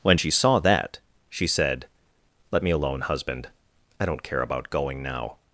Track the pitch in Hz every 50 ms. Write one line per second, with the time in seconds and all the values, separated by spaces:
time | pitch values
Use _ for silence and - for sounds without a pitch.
0 | - 98 90 82 - 78 - - - 127 131 101 80 92 101 78 - - - -
1 | _ _ _ _ _ _ - - 95 82 - - 78 69 65 64 - _ _ _
2 | _ _ _ _ _ _ _ _ _ _ - 85 90 90 85 76 71 67 69 65
3 | - - 73 67 - - 64 64 62 - _ _ _ _ _ _ _ _ _ _
4 | 101 87 78 - - - 71 65 62 58 64 65 65 - - 76 69 67 67 67
5 | 67 67 64 62 58 55 - _ _ _